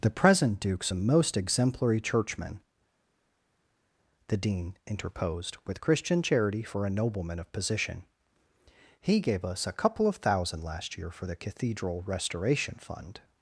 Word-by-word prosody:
"The 110 - +4
present 145 - +6
duke's 95 -1 -1
a 95 - -2
most 145 - +4
exemplary 120 +3 +2
churchman," 110 0 -2 1.7
the 110 - +1
Dean 95 -3 -3
interposed, 90 -4 -5
with 95 -1 -7
Christian 160 +3 +3
charity 105 -8 +2
for 100 -3 -4
a 100 - -1
nobleman 95 -5 -2
of 80 - -11
position. 105 0 -2 1.0
"He 205 +4 +4
gave 115 - 0
us 90 +2 -3
a - - -4
couple 220 0 +2
of 210 - +2
thousand 90 -5 0
last 80 0 -7
year 80 - -8
for 90 - -12
the 85 -2 -6
cathedral 100 -3 -5
restoration 95 +8 -1
fund." - - -13
105 Hz, 145 wpm, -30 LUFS, 95-125 Hz, 1.7 s, present